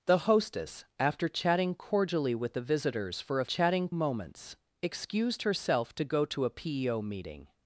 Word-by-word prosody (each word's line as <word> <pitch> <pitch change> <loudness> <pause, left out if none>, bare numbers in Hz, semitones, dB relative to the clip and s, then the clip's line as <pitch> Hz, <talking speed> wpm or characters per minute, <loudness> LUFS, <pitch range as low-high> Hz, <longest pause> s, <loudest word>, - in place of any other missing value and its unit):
The 180 0 +7
hostess, 215 +3 +2 0.2
after 145 +5 +2
chatting 180 +2 +2
cordially 170 - +1
with 120 0 -3
the 125 - -3
visitors 120 - -1
for 135 -2 -2
a 130 - +1
chatting 180 +5 +2
moments, 140 - -3 0.3
excused 215 +6 -2
herself 155 - +1
to 155 - -1
go 150 0 +2
to 135 - -2
a 120 - +1
P. 140 -5 -4
E. 125 - +1
O. 115 -2 -1
meeting. 90 -9 -9
150 Hz, 170 wpm, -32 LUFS, 120-180 Hz, 0.3 s, The